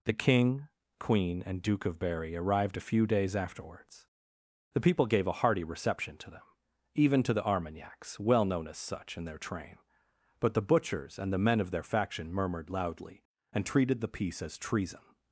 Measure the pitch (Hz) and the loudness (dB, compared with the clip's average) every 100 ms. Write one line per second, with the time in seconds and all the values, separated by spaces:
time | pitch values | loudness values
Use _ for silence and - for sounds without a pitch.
0 | - 110 - 127 123 135 147 _ _ _ | -2 2 4 6 4 0 -8 _ _ _
1 | - 107 87 90 92 92 107 101 95 85 | 2 2 2 -2 -4 -4 0 0 -2 -2
2 | 90 82 80 85 90 101 101 92 - 113 | -4 -2 -4 -2 0 2 2 -4 0 2
3 | 110 107 95 98 90 - - - - - | 4 2 0 -2 -4 -8 -16 -18 -20 -20
4 | _ _ _ _ _ _ _ - 170 175 | _ _ _ _ _ _ _ 2 2 4
5 | 117 107 92 - 123 98 80 82 113 92 | 4 4 2 2 2 2 -2 -4 -2 -2
6 | - 78 - - - _ _ _ _ - | -6 -10 -18 -18 -20 _ _ _ _ 2
7 | 147 135 123 107 104 95 80 78 - - | 4 4 2 0 2 0 -2 -12 -16 -16
8 | - - 104 120 98 87 78 - - - | -16 -4 2 4 4 0 -4 -10 -8 -10
9 | - - 82 78 - 87 80 - _ _ | -10 -10 -10 -10 -10 -10 -12 -20 _ _
10 | _ _ _ _ 117 107 98 160 - 80 | _ _ _ _ 0 0 4 2 4 -6
11 | 67 - 98 95 107 113 90 87 - 110 | -6 -6 -2 2 4 4 2 -4 0 0
12 | 98 - 80 95 95 85 78 92 87 80 | 0 -6 -6 -2 -2 -2 -6 -4 -4 -6
13 | 87 - _ _ _ 110 104 143 127 120 | -14 -18 _ _ _ -4 0 2 2 0
14 | 107 - 92 - 80 - - 113 92 - | -4 -4 -6 -4 -10 -10 -2 -2 -2 -8
15 | _ _ _ | _ _ _